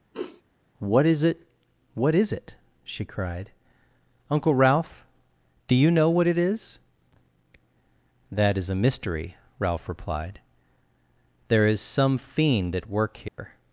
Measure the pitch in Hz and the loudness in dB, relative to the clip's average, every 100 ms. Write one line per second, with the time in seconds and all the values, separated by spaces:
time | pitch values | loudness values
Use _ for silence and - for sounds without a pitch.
0 | _ - - - _ _ _ _ 101 117 | _ -12 -12 -12 _ _ _ _ 0 2
1 | 156 156 165 - _ _ _ _ _ - | 4 2 0 -2 _ _ _ _ _ -2
2 | 135 160 214 - - - _ _ - - | 0 2 0 -4 -10 -20 _ _ -18 -12
3 | 98 - 90 87 104 _ _ _ _ _ | -10 -6 -6 -6 -12 _ _ _ _ _
4 | _ _ _ 147 160 131 131 147 165 - | _ _ _ -2 0 4 4 4 -2 -16
5 | _ _ _ _ _ _ - 127 156 170 | _ _ _ _ _ _ 0 2 4 4
6 | 160 170 175 170 175 220 - - _ _ | 2 2 0 0 -2 -2 -8 -16 _ _
7 | _ _ _ _ _ _ _ _ _ _ | _ _ _ _ _ _ _ _ _ _
8 | _ _ _ 104 104 98 90 95 120 - | _ _ _ 0 2 2 -2 0 0 0
9 | 101 80 82 - _ _ 92 85 - 85 | -6 -6 -8 -16 _ _ -4 -4 -8 -12
10 | - 78 82 101 _ _ _ _ _ _ | -8 -8 -8 -14 _ _ _ _ _ _
11 | _ _ _ _ _ 110 107 107 - - | _ _ _ _ _ 2 4 2 0 0
12 | 135 131 - - 156 113 90 90 107 101 | 0 0 -4 -2 2 2 0 -4 -4 -2
13 | 107 - 104 - - _ _ | -2 -4 -14 -14 -18 _ _